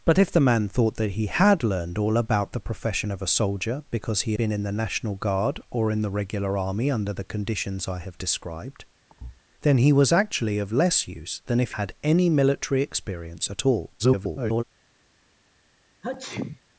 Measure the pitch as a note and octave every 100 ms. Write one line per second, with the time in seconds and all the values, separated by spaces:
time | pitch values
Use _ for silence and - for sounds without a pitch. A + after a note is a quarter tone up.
0 | - D#3 F#3+ D#3+ C3+ A2+ G#2 - A2+ -
1 | G#2+ G2 G#2+ - G#3 G3+ A2+ F#2 E2+ F2+
2 | G#2+ A2+ A2+ G#2+ G2 G2 - A2+ A2+ G2+
3 | G#2 G2 F#2 - G2+ G2+ A2+ C#3 - A2+
4 | - G#2+ A2+ G#2+ A2 G#2 G2+ G#2 G#2+ -
5 | A2+ G2 G#2 G2 A2 C#3+ - B2 A2 G#2+
6 | G#2+ G2+ G2+ G#2 G2 G2 F#2+ G2 C3+ A#2+
7 | G2+ G2 F#2+ G#2+ G2+ G#2+ - F#2+ - F2+
8 | F2+ - F2 - F2 E2 G#2+ - - _
9 | _ _ - - _ _ D3+ C3+ C#3 C#3
10 | C3+ E3+ G#3+ - A2 G#2 G2+ A#2 F3 -
11 | - E2+ D2+ - - B2 A#2+ - G2+ -
12 | D3+ E3+ F3 D3+ C3+ C#3 - C3+ C#3 -
13 | - F2 E2 E2 - G2+ C3+ A2+ - _
14 | A#2+ G2+ F#2+ D#2 A2+ A2+ A#2 _ _ _
15 | _ _ _ _ _ _ _ _ _ _
16 | A#3 - - - - - _